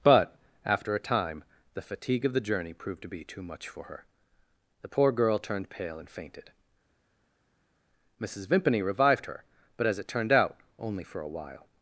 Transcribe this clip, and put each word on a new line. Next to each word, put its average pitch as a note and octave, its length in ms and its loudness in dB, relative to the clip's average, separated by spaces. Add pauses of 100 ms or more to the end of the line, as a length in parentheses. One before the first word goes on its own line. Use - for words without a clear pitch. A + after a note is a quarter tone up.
But, A#2+ 320 8 (300)
after G#2 300 0
a G#2 40 -2
time, E2 440 -4 (320)
the A#2+ 60 -6
fatigue B2 440 -4
of C3 80 0
the C3 80 0
journey F#2+ 320 -4
proved F2+ 300 -10
to - 40 -12
be E2+ 160 -12
too - 200 -14
much E2+ 260 -12
for - 160 -14
her. - 220 -16 (760)
The G#2 60 -14
poor C#3 240 4
girl A2+ 260 2
turned G2 300 -6
pale E2 300 -8
and D#2 100 -14
fainted. - 460 -14 (1700)
Missus G2+ 260 -10
Vimpany C#3+ 360 2
revived A#2 440 2
her, - 180 -14 (340)
but A2+ 100 2
as G2 100 0
it G2+ 100 -10
turned A2+ 260 0
out, A#2 240 4 (200)
only G2+ 260 -6
for - 180 -10
a D2+ 60 -8
while. D2+ 400 -10 (140)